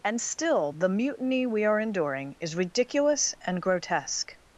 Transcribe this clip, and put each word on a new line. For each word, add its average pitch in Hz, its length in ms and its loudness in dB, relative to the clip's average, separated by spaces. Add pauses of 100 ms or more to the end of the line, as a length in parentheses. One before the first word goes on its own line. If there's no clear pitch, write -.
And 220 160 0
still 233 520 0
the 156 180 0
mutiny 254 580 0
we 214 200 0
are 214 120 4
enduring 147 640 -2
is 160 160 -6
ridiculous 247 800 2 (100)
and 180 160 -2
grotesque. - 760 -2 (200)